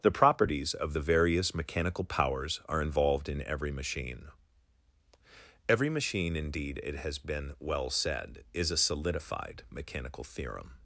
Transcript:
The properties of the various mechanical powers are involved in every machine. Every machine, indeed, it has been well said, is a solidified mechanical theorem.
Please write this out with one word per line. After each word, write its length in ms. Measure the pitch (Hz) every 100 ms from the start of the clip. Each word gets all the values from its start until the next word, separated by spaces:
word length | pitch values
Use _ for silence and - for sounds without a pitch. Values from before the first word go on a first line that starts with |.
The 80 | 104
properties 640 | - 139 143 107 73 69
of 200 | - 78
the 60 | 76
various 540 | 73 82 85 85 92
mechanical 500 | 82 78 - 85 -
powers 560 | 90 - 67 65 73 - -
are 140 | 78
involved 480 | 76 73 71 71 71
in 140 | 71
every 260 | - 73 73
machine. 600 | 69 67 - 64 62 76 - _ _ _ _ _ _ _ _ - - - - -
Every 200 | 113 147
machine, 460 | 156 - 101 85
indeed, 440 | 80 76 71 71 67
it 120 | -
has 240 | 71 78 76
been 340 | 78 76 69 69
well 320 | 73 73 65
said, 520 | - - 62 50 - -
is 200 | - 82
a 60 | 82
solidified 840 | - 73 80 78 - - - - -
mechanical 540 | 71 69 73 64 67
theorem. 560 | - - 65 50 50 -